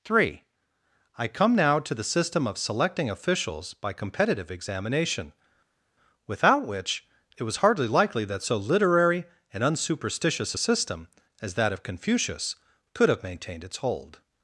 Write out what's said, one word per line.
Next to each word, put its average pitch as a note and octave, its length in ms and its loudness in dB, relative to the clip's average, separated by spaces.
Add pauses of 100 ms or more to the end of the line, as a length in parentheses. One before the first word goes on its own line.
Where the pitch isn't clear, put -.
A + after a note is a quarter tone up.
Three, F#3 420 2 (720)
I A#2 100 -2
come A3 280 4
now D3+ 240 6
to - 140 -4
the A2 100 -4
system E3 440 0
of G2 100 -4
selecting C3+ 520 -2
officials G2 680 -4
by G2+ 180 -6
competitive G#2+ 560 -2
examination, G2 840 -4 (920)
without A#3 400 4
which G2 400 -6 (300)
it B2+ 80 -4
was A2 120 -4
hardly G3 300 4
likely B2+ 380 2
that G2 180 -6
so A#2+ 140 0
literary F3 680 2 (280)
and G2+ 100 -2
unsuperstitious D3 920 -2
a - 20 -4
system G#2 540 -2 (320)
as F#2+ 140 -6
that G#2+ 180 2
of F#2 100 -6
Confucius - 760 -4 (380)
could A#3 160 4
have - 140 0
maintained F2 400 -10
its - 140 -12
hold. E2+ 420 -4 (240)